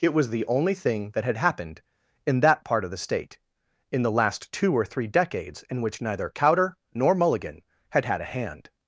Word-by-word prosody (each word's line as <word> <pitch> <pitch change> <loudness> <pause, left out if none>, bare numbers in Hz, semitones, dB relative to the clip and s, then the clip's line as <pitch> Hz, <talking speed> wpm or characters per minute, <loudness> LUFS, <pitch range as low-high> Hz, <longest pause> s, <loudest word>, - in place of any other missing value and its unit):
It 170 -2 +3
was 145 -7 +3
the 115 -1 -2
only 145 +11 +2
thing 110 - -2
that - - -2
had - - -1
happened 80 -2 -1 0.4
in 135 -3 +2
that 155 +3 +5
part 110 -4 0
of 90 - -9
the 90 -3 -7
State - - -4 0.5
in 135 - 0
the 120 -2 +1
last 110 -2 +1
two 195 -2 +2
or - - +2
three 125 -4 -5
decades 175 +11 -1
in 125 -1 -5
which 110 +1 -4
neither 110 -4 -4
Cowder 180 +5 +3 0.2
nor 130 +9 +4
Mulligan 175 -2 0 0.3
had - - +2
had - - -1
a - - -8
hand. 115 -12 -7
125 Hz, 210 wpm, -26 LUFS, 110-155 Hz, 0.5 s, that